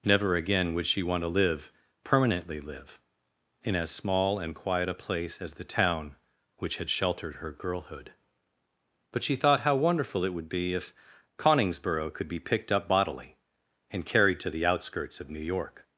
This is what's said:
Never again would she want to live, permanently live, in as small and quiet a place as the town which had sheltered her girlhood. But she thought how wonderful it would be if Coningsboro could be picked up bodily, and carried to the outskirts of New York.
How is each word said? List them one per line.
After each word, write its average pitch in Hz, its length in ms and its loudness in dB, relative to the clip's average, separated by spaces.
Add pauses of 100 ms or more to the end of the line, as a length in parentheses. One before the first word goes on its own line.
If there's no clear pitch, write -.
Never 101 320 4
again 87 380 2
would 85 140 0
she - 160 0
want 87 200 0
to 85 40 -2
live, 85 440 2 (320)
permanently 90 560 2
live, 71 400 -14 (640)
in 104 120 0
as 82 160 -2
small 98 480 0
and 82 160 -6
quiet 90 340 0
a 90 60 -4
place 85 460 -4
as - 140 -8
the 92 100 -12
town 80 500 0 (440)
which 85 180 -4
had 85 120 -6
sheltered 87 480 -2
her 80 140 -8
girlhood. 82 640 -10 (1000)
But 117 140 -4
she 139 120 0
thought 143 240 4
how 143 140 2
wonderful 143 480 2
it 92 100 0
would 80 160 -6
be 90 240 -2
if - 200 -6 (440)
Coningsboro 90 760 2
could 78 160 -8
be 85 100 -6
picked - 320 -2
up 98 160 2
bodily, 95 500 0 (540)
and 92 140 -6
carried 98 360 4
to 92 100 -4
the 80 140 -2
outskirts 87 540 -2
of 65 100 -12
New 78 120 -8
York. 82 440 -6 (120)